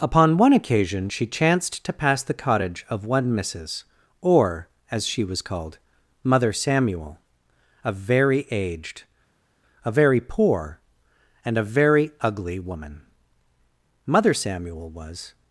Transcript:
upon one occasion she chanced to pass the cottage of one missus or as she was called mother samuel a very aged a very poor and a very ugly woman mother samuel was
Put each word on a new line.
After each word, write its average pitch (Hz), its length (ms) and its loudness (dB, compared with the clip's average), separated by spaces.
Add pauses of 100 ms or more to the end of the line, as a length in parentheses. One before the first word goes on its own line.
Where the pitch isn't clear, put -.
upon 160 340 4
one 240 140 6
occasion 101 580 2
she 110 180 -4
chanced - 560 0
to - 100 -6
pass 139 300 0
the - 100 -6
cottage 98 560 -2
of 107 160 -6
one 123 300 0
missus 87 480 -8 (360)
or 107 480 2 (220)
as 110 160 -4
she - 180 -4
was 92 200 -6
called 80 340 -8 (460)
mother 127 280 2
samuel 98 720 -2 (640)
a 120 80 -2
very 131 580 0
aged 90 540 -6 (800)
a 117 60 -2
very 131 300 4
poor 92 580 0 (640)
and 117 140 -2
a 110 60 0
very 147 480 2 (100)
ugly 95 380 -4
woman 78 420 -12 (1040)
mother 180 300 2
samuel 85 560 -8
was 82 420 -16 (180)